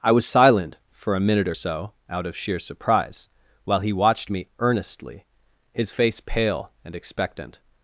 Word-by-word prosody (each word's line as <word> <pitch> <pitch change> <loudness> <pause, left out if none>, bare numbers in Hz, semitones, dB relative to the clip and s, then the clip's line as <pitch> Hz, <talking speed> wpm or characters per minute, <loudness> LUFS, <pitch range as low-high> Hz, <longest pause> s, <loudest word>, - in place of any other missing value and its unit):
I 115 - +5
was 115 0 +6
silent 125 - +6 0.2
for 100 - -3
a - - -1
minute 100 -1 +2
or 85 - -2
so 85 +4 -4 0.2
out 90 +1 -5
of 85 - -7
sheer - - -4
surprise, - - -1 0.4
while 100 0 +2
he 105 +2 -2
watched 110 +3 +2
me 95 -2 -5
earnestly, 120 -5 -2 0.5
his 115 -4 -3
face 115 -2 +1
pale 110 -3 -2
and - - -13
expectant. - - -7
105 Hz, 170 wpm, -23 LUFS, 95-115 Hz, 0.5 s, was